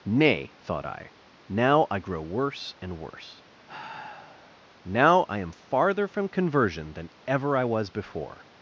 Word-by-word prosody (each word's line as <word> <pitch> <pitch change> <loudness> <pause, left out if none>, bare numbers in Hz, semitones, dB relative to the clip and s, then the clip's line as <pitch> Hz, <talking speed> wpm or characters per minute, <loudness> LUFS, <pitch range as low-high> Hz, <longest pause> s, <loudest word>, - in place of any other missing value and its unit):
"Nay, 115 - +3
thought - - -6
I, - - -11 0.4
now 130 +10 +4
I 100 - -1
grow 90 -3 -7
worse 130 - -5
and 90 -2 -10
worse; 80 -2 -15 1.4
now 155 - +6
I 100 - -4
am 85 -4 -7
farther 200 - +1
from 195 0 -4
conversion 120 - 0
than 80 +2 -13 0.2
ever 140 +1 0
I 130 - +2
was 110 -4 -2
before. - - -10
120 Hz, 140 wpm, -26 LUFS, 90-150 Hz, 1.4 s, now